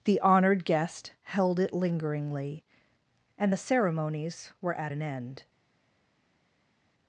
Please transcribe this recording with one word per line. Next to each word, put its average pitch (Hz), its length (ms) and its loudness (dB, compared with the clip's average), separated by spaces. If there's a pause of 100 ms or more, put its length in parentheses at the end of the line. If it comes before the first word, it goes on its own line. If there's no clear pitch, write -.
The 202 180 4
honored 190 440 6
guest - 560 -2
held 185 380 0
it 190 140 0
lingeringly, 151 920 -4 (720)
and 202 160 2
the 190 60 0
ceremonies 160 1040 -2
were 175 140 -2
at 151 180 -6
an 143 100 -6
end. 135 440 -8 (1600)